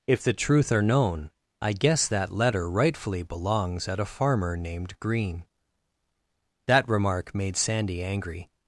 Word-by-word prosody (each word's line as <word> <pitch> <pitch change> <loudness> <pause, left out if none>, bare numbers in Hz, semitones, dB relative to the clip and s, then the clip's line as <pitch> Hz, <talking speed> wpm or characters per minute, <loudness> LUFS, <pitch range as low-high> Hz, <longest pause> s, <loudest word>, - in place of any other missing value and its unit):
If 130 -2 +3
the 125 - +2
truth 145 -3 +3
are 110 -3 +4
known, 105 - +1 0.3
I 105 0 0
guess 145 +9 +4
that 95 -4 -2
letter 100 -5 +1
rightfully 100 - 0
belongs 90 +1 -3
at 95 +2 -4
a 105 - -1
farmer 100 -8 -1
named 85 +3 -9
Green." 105 -6 -3 1.2
That 130 0 +6
remark 100 -5 -1
made 95 -2 -3
Sandy 105 -6 0
angry. 90 -3 -6
100 Hz, 145 wpm, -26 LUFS, 90-115 Hz, 1.2 s, That